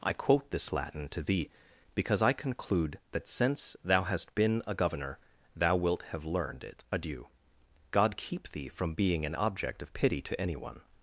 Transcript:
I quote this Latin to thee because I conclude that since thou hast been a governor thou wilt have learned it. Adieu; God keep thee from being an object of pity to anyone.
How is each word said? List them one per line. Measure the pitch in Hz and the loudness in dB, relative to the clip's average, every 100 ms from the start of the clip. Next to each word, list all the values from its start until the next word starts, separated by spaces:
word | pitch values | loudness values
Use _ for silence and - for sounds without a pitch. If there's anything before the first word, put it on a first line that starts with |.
I | - | -2
quote | 87 - 143 - | -2 4 4 4
this | 82 - | -4 -2
Latin | 73 69 78 73 | -2 -2 -6 -6
to | - | -4
thee | 78 95 71 - - _ - | 0 0 0 -10 -20 _ -6
because | - - 101 | -4 0 4
I | 110 | 4
conclude | 139 139 123 - 92 80 - _ | 2 -4 -6 0 0 0 -4 _
that | - - | -6 -2
since | - 123 143 - - | 2 2 2 -2 -4
thou | 90 92 | 2 4
hast | 95 92 - | 4 -2 -2
been | - 107 113 | 2 2 2
a | - | -2
governor | 98 87 78 69 69 _ _ _ | 0 0 0 -6 -10 _ _ _
thou | 78 85 | 0 2
wilt | 90 87 87 - | 4 2 0 -4
have | 80 | -8
learned | 78 87 71 64 | -2 -2 -2 -8
it. | 55 - - | -14 -16 -4
Adieu; | 98 80 65 - _ _ _ - _ _ | -4 -4 -8 -12 _ _ _ -20 _ _
God | 101 107 98 | 2 4 0
keep | - 175 - | -6 -8 -8
thee | - 67 | -10 -10
from | - 87 | -4 -4
being | 80 98 82 | 2 2 2
an | 76 | 0
object | 78 110 98 64 - | 0 -2 -2 -6 -6
of | - | -10
pity | - 139 143 | 0 0 0
to | - - | -4 -4
anyone. | 92 73 120 - - - | -2 -4 -8 -12 -20 -20